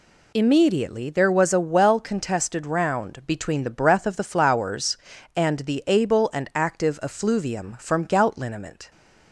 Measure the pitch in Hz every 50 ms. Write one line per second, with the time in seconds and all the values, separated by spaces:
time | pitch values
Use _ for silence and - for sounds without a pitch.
0 | _ _ _ _ _ _ _ 220 214 233 277 320 339 302 190 147 113 - - 113
1 | 123 147 151 180 185 196 185 185 185 180 190 180 170 160 160 180 196 208 220 226
2 | 220 - 208 196 - - 190 170 - - - 165 151 147 156 170 196 156 135 123
3 | 107 95 - - 131 - 156 147 - - 156 143 131 120 113 - 131 156 180 190
4 | - 214 180 - 196 - - 175 156 139 127 117 104 95 101 135 - - - _
5 | _ - - - - _ _ 175 170 156 151 143 139 143 143 135 - - 196 214
6 | 226 208 220 220 220 208 - 139 135 - _ 156 160 165 - _ 165 156 147 -
7 | - 139 - - - 208 233 220 160 131 113 107 92 95 113 123 - - 160 165
8 | 165 - 190 190 214 220 - - 127 117 110 107 98 82 - _ - - _ _
9 | _ _ _ _ _ _